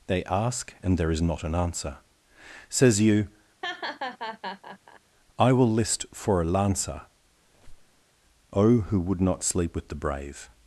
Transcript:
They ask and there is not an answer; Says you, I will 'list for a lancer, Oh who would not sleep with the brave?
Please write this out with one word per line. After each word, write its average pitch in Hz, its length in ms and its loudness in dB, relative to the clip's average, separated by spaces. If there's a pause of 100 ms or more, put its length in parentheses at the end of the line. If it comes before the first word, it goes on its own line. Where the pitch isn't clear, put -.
They 92 180 0
ask 110 480 -4 (100)
and 92 140 2
there 82 140 0
is 80 100 0
not 82 220 -2
an 80 120 -4
answer; 85 420 -4 (720)
Says 120 300 4
you, 107 300 4 (2000)
I 120 140 4
will 123 180 4
'list 110 440 -2
for 98 260 0
a 82 60 0
lancer, 92 560 -2 (1500)
Oh 110 300 6
who 98 180 -2
would 90 220 0
not 92 240 2
sleep 85 320 -2
with - 140 -6
the 73 140 -10
brave? 71 460 -8 (180)